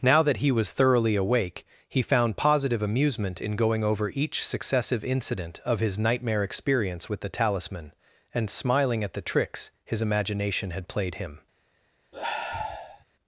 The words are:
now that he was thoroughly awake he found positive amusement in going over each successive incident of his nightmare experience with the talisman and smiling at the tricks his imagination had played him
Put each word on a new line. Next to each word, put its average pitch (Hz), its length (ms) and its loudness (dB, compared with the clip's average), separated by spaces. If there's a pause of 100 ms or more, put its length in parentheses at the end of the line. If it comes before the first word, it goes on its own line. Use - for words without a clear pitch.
now 143 220 6
that 143 140 2
he 143 140 4
was 113 200 4
thoroughly 120 440 4
awake 98 500 0 (220)
he 131 140 0
found 120 360 2
positive 139 440 2
amusement 107 600 0
in 107 160 -4
going 113 260 2
over 104 280 0
each - 360 -2
successive 123 560 0
incident 110 640 -2
of 117 160 0
his 101 180 0
nightmare 113 420 0
experience 101 680 -2
with 104 100 -4
the - 80 -6
talisman 95 640 -2 (420)
and 113 160 0
smiling 127 540 2
at 101 100 -6
the 101 80 -6
tricks - 500 -2 (120)
his 110 180 -2
imagination 104 720 -2
had 90 160 -6
played 95 280 -4
him 76 260 -10 (1900)